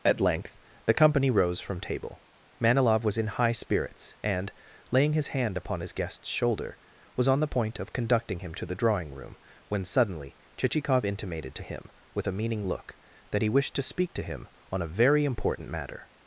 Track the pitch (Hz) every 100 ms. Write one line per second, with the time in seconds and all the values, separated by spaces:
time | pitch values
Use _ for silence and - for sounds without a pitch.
0 | - - 92 82 - - - - - 117
1 | 156 143 135 107 87 87 - 90 - 71
2 | - - _ _ - _ 117 131 127 110
3 | 113 107 107 - 117 117 - 98 71 -
4 | - - 107 92 98 - - - - 127
5 | 147 151 139 135 117 90 - 90 85 -
6 | 85 - - - 120 107 60 - - -
7 | - - 127 135 156 127 110 - 98 -
8 | 117 117 - 90 90 80 90 90 117 98
9 | 78 67 55 - - - _ 104 92 135
10 | 110 85 69 - - - 127 156 - 131
11 | 104 101 95 82 69 - - 80 - -
12 | - - 98 95 113 110 98 82 - -
13 | - - - 104 110 127 - - - -
14 | 180 - 87 67 58 - - 95 82 90
15 | 127 151 143 120 95 71 60 80 71 -
16 | - _